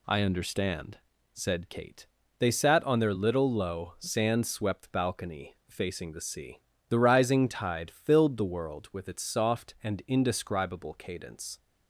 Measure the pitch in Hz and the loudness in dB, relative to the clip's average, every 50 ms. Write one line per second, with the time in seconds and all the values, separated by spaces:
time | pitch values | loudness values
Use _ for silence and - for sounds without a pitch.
0 | _ - 104 104 101 95 92 90 85 - - 101 98 98 85 76 - - 107 - | _ 0 2 2 4 2 2 0 -2 -2 -2 0 0 0 0 -2 -6 -12 -16 -18
1 | _ _ _ _ _ _ _ - - 101 92 87 90 _ - 90 80 - - - | _ _ _ _ _ _ _ -6 -2 -2 -2 -2 -4 _ -12 -12 -12 -12 -16 -20
2 | - _ _ _ _ _ _ _ 123 120 113 - - 143 156 165 - 135 127 117 | -20 _ _ _ _ _ _ _ 2 2 2 4 4 4 4 4 4 2 0 2
3 | 113 104 101 92 98 113 120 135 139 135 120 107 95 87 85 82 87 87 - - | 2 2 0 2 0 2 2 2 2 2 2 0 -2 -2 -4 -6 -8 -12 -16 -14
4 | - - - 117 107 110 113 120 113 - - - 107 98 92 _ - _ - 95 | -10 -4 -2 0 2 2 2 0 0 -2 -4 -2 0 -2 -2 _ -8 _ -4 -2
5 | 90 82 - - 92 87 80 71 69 - _ _ _ _ - - 101 90 90 - | -2 -2 -2 -4 -10 -10 -10 -12 -14 -16 _ _ _ _ -6 -6 -4 -4 -4 -6
6 | 92 82 78 80 - - - 90 71 62 64 _ _ _ _ _ _ _ 117 117 | -10 -10 -10 -10 -10 -10 -10 -10 -12 -14 -16 _ _ _ _ _ _ _ 2 4
7 | 120 120 127 131 131 123 135 135 131 117 - - 107 90 85 82 85 - - - | 6 8 8 6 6 4 4 2 2 2 0 -4 -4 -4 -4 -4 -8 -10 -14 -10
8 | - - 151 156 156 151 131 107 104 90 87 87 82 78 73 73 - - - 95 | 2 6 6 6 6 4 2 0 -2 -2 -2 -4 -6 -6 -8 -12 -14 -10 -10 -10
9 | 92 - 87 - - - - 117 110 113 120 117 - - - _ - 110 104 95 | -10 -10 -10 -8 -8 -4 0 2 2 2 2 -2 -4 -18 -20 _ -6 -6 -6 -6
10 | - - 131 131 127 123 110 - - - 104 95 95 90 92 85 - 78 76 - | -4 0 0 2 2 2 0 -2 -4 -2 -2 -2 0 -2 -4 -10 -10 -12 -12 -10
11 | - - 87 85 - - 57 - - - - _ _ _ _ _ _ | -12 -12 -12 -12 -12 -14 -14 -14 -14 -14 -14 _ _ _ _ _ _